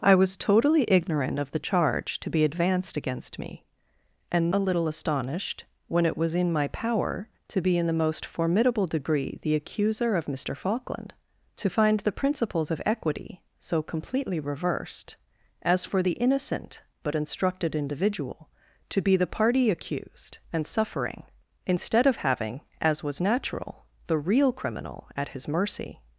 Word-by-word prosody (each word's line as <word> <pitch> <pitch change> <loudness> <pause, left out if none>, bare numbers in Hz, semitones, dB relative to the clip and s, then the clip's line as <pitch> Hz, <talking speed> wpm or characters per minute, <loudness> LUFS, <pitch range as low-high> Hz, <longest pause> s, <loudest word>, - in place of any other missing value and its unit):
I 195 -1 +9
was 190 0 +5
totally 265 +8 +5
ignorant 165 -9 +2
of 145 -1 -3
the 155 - -1
charge 170 0 +1
to - - -5
be 155 -2 +3
advanced 180 +3 +1
against 130 -3 -5
me; - - -10 0.7
and 170 -1 +3
a 200 - +3
little 180 -4 +1
astonished, 150 +2 -2 0.2
when 170 0 +2
it 165 - 0
was 165 0 0
in 175 -1 +2
my 150 -3 +2
power 225 -1 -2 0.2
to 190 - 0
be 180 -1 +3
in 170 - +1
the 165 - +1
most 160 -1 0
formidable 200 +5 +2
degree 150 -3 -1
the 155 - +2
accuser 215 +8 0
of 165 -3 -2
Mister 135 0 -3
Falkland, 220 - -4 0.4
to 195 - 0
find 215 +3 +4
the 210 +1 0
principles 230 - 0
of 160 - -2
equity 185 -5 -2 0.2
so 160 -2 +1
completely 175 - -3
reversed, 145 +5 -3 0.4
as 180 +1 +4
for 190 -2 +1
the 180 -2 +1
innocent 270 +3 +1 0.2
but 150 -1 -2
instructed 165 +2 -1
individual 150 +8 -2 0.4
to 195 - +1
be 190 -1 +5
the 180 -1 +1
party 235 +2 +3
accused 175 - -6
and 160 -2 -1
suffering, 220 +4 -1 0.5
instead 225 +8 +3
of 260 - +3
having, 125 -1 -1 0.2
as 155 -1 +2
was 145 +1 -3
natural, 220 +8 -2 0.2
the 160 -2 +2
real 245 - +4
criminal 260 - -7
at 140 0 -2
his 135 0 -8
mercy. 175 - -1
175 Hz, 160 wpm, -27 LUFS, 155-210 Hz, 0.7 s, I